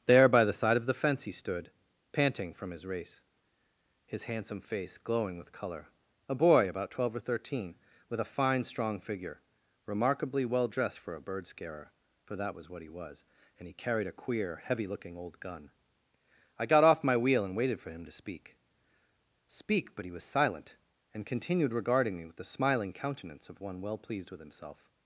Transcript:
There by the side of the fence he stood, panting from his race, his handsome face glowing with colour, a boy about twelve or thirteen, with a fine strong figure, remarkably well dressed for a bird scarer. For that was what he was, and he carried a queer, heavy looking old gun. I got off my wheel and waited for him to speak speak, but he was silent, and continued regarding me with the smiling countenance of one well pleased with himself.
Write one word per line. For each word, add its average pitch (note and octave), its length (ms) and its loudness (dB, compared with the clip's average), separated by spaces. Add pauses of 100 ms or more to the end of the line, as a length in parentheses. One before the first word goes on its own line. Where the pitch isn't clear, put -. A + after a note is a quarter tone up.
There B2+ 200 10
by A#2 180 8
the G#2 80 2
side A#2 240 2
of A#2 100 0
the B2+ 80 2
fence C#3+ 280 0
he F#2+ 80 -8
stood, F2 380 -6 (420)
panting A#2+ 440 0
from F#2+ 160 -8
his E2 160 -10
race, F2+ 360 -8 (840)
his - 160 -8
handsome A2 360 -6
face F#2 380 -6
glowing A2 400 -2
with E2+ 140 -14
colour, E2+ 380 -8 (380)
a C#3 60 -2
boy C3+ 340 8
about F#2 220 -4
twelve A#2+ 260 -2
or A#2+ 40 -2
thirteen, A2+ 560 -4 (340)
with A2+ 100 -4
a A2 60 0
fine C3 380 2
strong A2 360 -2
figure, F2+ 420 -6 (440)
remarkably C3 580 0
well B2 240 2
dressed A2 300 -2
for F2 180 -8
a D2+ 60 -12
bird F#2+ 240 -6
scarer. D2+ 460 -12 (340)
For G#2+ 100 -8
that G2 200 -4
was E2 120 -14
what E2+ 140 -10
he D#2+ 80 -14
was, D#2+ 360 -12 (340)
and F2 80 -12
he E2 60 -14
carried A2 340 -2
a F2 40 -6
queer, G2+ 540 -4
heavy A#2 220 -2
looking F2+ 300 -10
old F2 220 -12
gun. D#2+ 300 -12 (880)
I A#2 80 -2
got D3+ 180 8
off D#3+ 200 8
my C3 140 2
wheel A#2+ 280 4
and F#2 100 -6
waited A#2 240 0
for - 120 -12
him E2 140 -10
to D#2 60 -16
speak - 460 -14 (880)
speak, - 500 -4
but G2 80 -8
he F2+ 60 -10
was F2 120 -10
silent, A2 540 -2 (360)
and G#2 120 -8
continued C#3 480 0
regarding A#2 440 2
me E2 80 -10
with - 120 -16
the F2+ 60 -12
smiling A#2+ 500 0
countenance G2 560 -8
of F#2 120 -18
one F#2+ 200 -8
well G#2 180 -4
pleased G2 320 -8
with F2+ 80 -12
himself. D2+ 500 -16 (160)